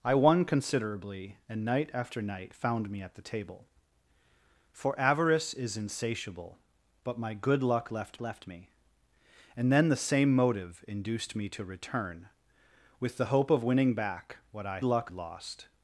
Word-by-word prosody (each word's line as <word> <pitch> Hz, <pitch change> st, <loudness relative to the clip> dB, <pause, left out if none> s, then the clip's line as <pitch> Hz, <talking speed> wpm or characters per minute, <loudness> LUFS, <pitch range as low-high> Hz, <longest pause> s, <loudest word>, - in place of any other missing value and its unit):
I -, -, +4 dB
won 155 Hz, +6 st, +8 dB
considerably; 105 Hz, -, -2 dB
and 110 Hz, -1 st, -6 dB
night 130 Hz, +7 st, +1 dB
after 125 Hz, -1 st, -4 dB
night 100 Hz, -3 st, -7 dB
found 115 Hz, -4 st, -2 dB
me 100 Hz, 0 st, -8 dB
at 95 Hz, -1 st, -13 dB
the -, -, -17 dB
table 110 Hz, -3 st, -9 dB, 1.1 s
for 135 Hz, 0 st, -1 dB
avarice 160 Hz, +4 st, +4 dB
is 120 Hz, -5 st, -5 dB
insatiable; 105 Hz, -4 st, -6 dB, 0.5 s
but 125 Hz, -1 st, -5 dB
my 110 Hz, -1 st, -5 dB
good 135 Hz, +7 st, +2 dB
luck 120 Hz, -2 st, +1 dB
left 110 Hz, -1 st, -7 dB
left 115 Hz, -4 st, -8 dB
me: 90 Hz, 0 st, -15 dB, 0.9 s
and 125 Hz, +2 st, +3 dB
then 150 Hz, +3 st, +7 dB
the 140 Hz, -, +5 dB
same 140 Hz, 0 st, +4 dB
motive 100 Hz, -9 st, +2 dB
induced 105 Hz, +2 st, -5 dB
me 105 Hz, -2 st, -4 dB
to 105 Hz, +3 st, -9 dB
return, 95 Hz, -1 st, -7 dB, 0.7 s
with 125 Hz, -1 st, -3 dB
the -, -, 0 dB
hope 135 Hz, +1 st, +3 dB
of 150 Hz, -7 st, +5 dB
winning 130 Hz, 0 st, +4 dB
back 100 Hz, -5 st, -5 dB
what 105 Hz, -1 st, -10 dB
I 95 Hz, -1 st, -5 dB
luck 120 Hz, -6 st, +1 dB
lost. 90 Hz, -2 st, -11 dB
115 Hz, 160 wpm, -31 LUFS, 100-130 Hz, 1.1 s, won